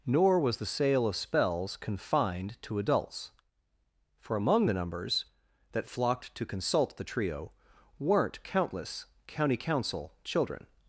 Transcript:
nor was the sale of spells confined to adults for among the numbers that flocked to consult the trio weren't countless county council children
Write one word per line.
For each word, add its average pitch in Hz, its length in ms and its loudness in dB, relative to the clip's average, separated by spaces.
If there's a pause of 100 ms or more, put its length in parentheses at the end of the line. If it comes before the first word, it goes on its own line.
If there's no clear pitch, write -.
nor 180 340 4
was 131 180 2
the 107 80 -6
sale 139 400 2
of 101 100 0
spells 95 640 0
confined 101 840 -2
to 107 160 -4
adults 107 520 -2 (840)
for - 180 -4
among 175 320 4
the 104 80 2
numbers 87 520 -2 (480)
that 113 120 -2
flocked 123 500 -2
to 113 100 -4
consult 123 520 0
the - 60 -6
trio 85 480 -2 (480)
weren't 165 440 0
countless - 640 -4 (200)
county 139 300 2
council 107 680 -4
children - 440 -2 (220)